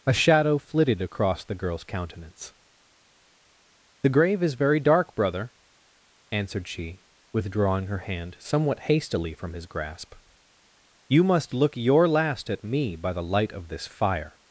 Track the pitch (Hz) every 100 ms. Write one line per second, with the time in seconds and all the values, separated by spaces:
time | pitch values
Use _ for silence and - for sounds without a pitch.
0 | - - - 156 151 147 - 156 147 98
1 | 90 - 98 87 - 95 92 85 - 95
2 | 85 - 82 - - _ _ _ _ _
3 | _ _ _ _ _ _ _ _ _ _
4 | 139 135 175 202 175 123 143 151 143 165
5 | 165 - 98 90 117 _ _ _ _ _
6 | _ _ _ 104 98 101 90 - 82 87
7 | _ _ _ 113 101 101 98 95 95 101
8 | - 87 87 - - 147 151 - - 156
9 | - 85 82 78 87 82 85 82 76 78
10 | - - _ _ _ _ _ _ _ _
11 | _ 143 185 170 - 127 143 123 117 147
12 | 175 151 160 127 - 101 104 139 127 82
13 | 92 90 85 98 107 101 82 73 - -
14 | 101 87 76 _ _